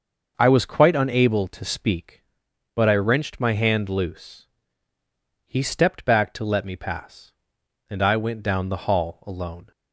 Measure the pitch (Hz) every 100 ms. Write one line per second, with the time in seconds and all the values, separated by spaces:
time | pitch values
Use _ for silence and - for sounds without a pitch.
0 | _ _ _ - 127 131 - - 156 151
1 | 135 127 123 107 92 - 101 - 113 82
2 | - _ _ _ _ _ _ - 110 104
3 | 101 135 151 - 120 107 113 110 98 95
4 | 87 78 - - _ _ _ _ _ _
5 | _ _ _ _ _ 127 139 - 180 -
6 | - 110 104 - 107 104 90 92 - 82
7 | - - - _ _ _ _ _ _ 98
8 | 98 110 113 113 101 95 92 95 - 95
9 | 82 - - 90 87 87 104 _ _